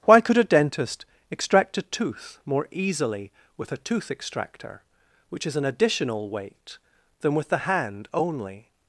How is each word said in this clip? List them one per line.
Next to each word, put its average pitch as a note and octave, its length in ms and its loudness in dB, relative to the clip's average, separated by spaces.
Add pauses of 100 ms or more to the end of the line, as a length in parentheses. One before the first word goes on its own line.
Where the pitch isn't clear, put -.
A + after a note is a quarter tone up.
Why A3 160 10
could A#3 180 4
a A#3+ 60 4
dentist D3 640 2 (240)
extract - 480 2
a F#3+ 60 -4
tooth - 640 -8
more C#3 260 -2
easily C#3+ 600 -4 (240)
with - 160 -10
a C3 60 -6
tooth - 320 -4
extractor, - 720 -10 (480)
which - 160 -10
is C#3+ 100 -6
an C#3+ 100 0
additional C3 640 -2
weight, - 500 -12 (420)
than D3 140 0
with D3+ 140 -2
the D#3+ 100 0
hand A#2 560 -4
only? A2+ 520 -6 (240)